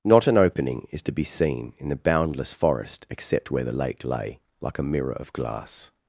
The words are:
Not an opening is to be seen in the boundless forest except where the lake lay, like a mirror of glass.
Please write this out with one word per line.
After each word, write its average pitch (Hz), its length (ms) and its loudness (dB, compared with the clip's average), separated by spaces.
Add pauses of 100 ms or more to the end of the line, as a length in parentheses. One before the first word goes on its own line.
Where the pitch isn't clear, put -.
Not 113 220 8
an 123 100 4
opening 73 540 2
is - 140 -8
to - 80 0
be 76 120 -2
seen 60 540 -2
in 73 120 -8
the 71 60 -2
boundless 80 580 0
forest - 580 -2
except - 400 -2
where 65 120 -2
the 60 80 -4
lake 65 320 -4
lay, 57 360 -6 (220)
like - 160 -6
a 73 40 -4
mirror 69 300 -2
of - 220 -10
glass. - 580 -8 (160)